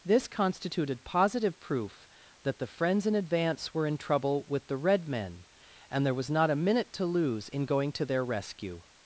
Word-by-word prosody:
This 220 +7 +4
constituted 180 - -2
positive 200 +1 +2
proof 120 -9 -5 0.4
that 135 -1 -2
the - - -4
friends 185 +5 +1
in 215 -1 +3
advance 170 -4 0
were 160 -1 0
in 150 0 -1
trouble 140 -1 0
with 140 -1 -3
the 135 - -2
red 180 +3 +3
men 95 -9 -6 0.5
and 135 +1 +1
there 130 -2 +2
was 135 +2 -3
not 160 +1 +4
a 150 - +3
minute 205 +9 +2
to 190 - -2
lose 155 - 0
in 140 0 -2
going 140 +1 +1
to - - -2
their 130 -1 0
rescue. 100 -6 -6
150 Hz, 190 wpm, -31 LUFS, 135-180 Hz, 0.5 s, This